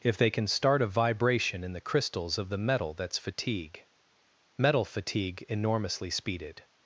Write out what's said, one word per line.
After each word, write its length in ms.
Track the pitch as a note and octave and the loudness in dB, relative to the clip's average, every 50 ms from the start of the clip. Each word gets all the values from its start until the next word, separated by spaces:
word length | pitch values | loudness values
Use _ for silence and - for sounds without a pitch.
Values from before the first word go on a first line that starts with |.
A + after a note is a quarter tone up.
| - | 2
If 140 | A#2+ A2 | 2 4
they 140 | - B2 A2+ | 6 4 4
can 160 | - - A2 | 4 2 0
start 340 | G2 - - - C3+ C#3 C#3+ | 0 0 2 4 4 4 4
a 60 | B2 | 2
vibration 760 | G#2 F#2+ A2+ A#2 A#2 A#2 G#2 A#2 B2 B2 A2+ - - - F#2 F2+ | 2 2 2 2 2 2 2 2 2 4 2 0 -2 -4 -4 -6
in 100 | F#2 F2+ | -6 -6
the 80 | F2 | -6
crystals 580 | _ - - D3 - - - G2 E2+ E2+ - - | _ 0 0 0 0 0 -4 -4 -4 -2 -4 -4
of 100 | G2+ F#2 | -2 -2
the 80 | G2+ | -2
metal 360 | G2 G#2 A#2+ C3+ B2 E2+ D#2 D#2 | -2 0 0 2 0 0 -4 -4
that's 240 | D#2+ F#2 E2+ - - | -6 -6 -4 -6 -6
fatigue, 680 | - G2+ F#2 - - C3 A2 F#2 E2 D#2 - - - _ _ _ _ _ _ _ _ _ _ _ _ _ _ | -6 -6 -8 -4 -4 -2 -2 -2 -4 -8 -14 -20 -20 _ _ _ _ _ _ _ _ _ _ _ _ _ _
metal 260 | - B2+ C#3+ D3 B2+ G2+ | 2 2 4 4 2 0
fatigue 640 | - - G#2+ G2 - - A2 G2 F#2 F2+ - - | 0 -4 -6 -6 -2 -2 -2 -2 -2 -6 -8 -8
enormously 640 | - A2+ G#2 G#2 A2 A2 A2 G#2 F#2 - - F#2 F2+ | -6 -4 0 0 2 0 0 -2 -4 -6 -6 -6 -6
speeded. 540 | - - - G#2 F#2 E2+ D#2+ D2 - - - _ _ _ _ | -6 -4 -4 -4 -6 -6 -8 -10 -12 -16 -20 _ _ _ _